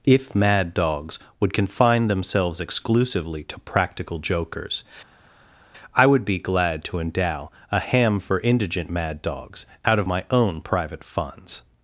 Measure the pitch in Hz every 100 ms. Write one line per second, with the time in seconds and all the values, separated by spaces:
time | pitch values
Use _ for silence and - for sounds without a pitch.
0 | - 131 - 104 101 101 87 90 82 76
1 | 78 - - _ 98 - 98 - 120 117
2 | 113 95 92 101 90 85 87 - - 117
3 | 123 90 80 80 78 - - 101 90 -
4 | 87 82 - 87 82 82 - - - -
5 | - _ - _ _ _ - - - -
6 | 135 139 104 92 - 92 87 80 - 87
7 | 82 90 90 76 76 - - 101 - 127
8 | 117 101 - 92 120 123 95 90 85 87
9 | 80 76 - 69 - - - - - 110
10 | 95 90 - 127 110 80 - 92 78 80
11 | - - 73 - 92 - _ _